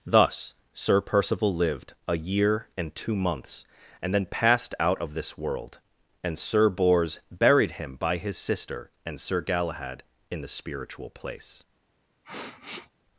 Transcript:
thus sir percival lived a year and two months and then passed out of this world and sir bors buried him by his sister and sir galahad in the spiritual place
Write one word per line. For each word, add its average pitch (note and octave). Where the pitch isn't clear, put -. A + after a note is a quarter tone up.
thus -
sir G2+
percival G2+
lived E2
a F2
year G2+
and E2
two -
months F2
and F#2+
then G2
passed -
out E2+
of D#2
this D2+
world C2+
and E2+
sir G#2+
bors F2+
buried A#2
him C#2
by F2+
his G2
sister -
and D2+
sir F2+
galahad D#2
in E2
the C#2+
spiritual C2+
place -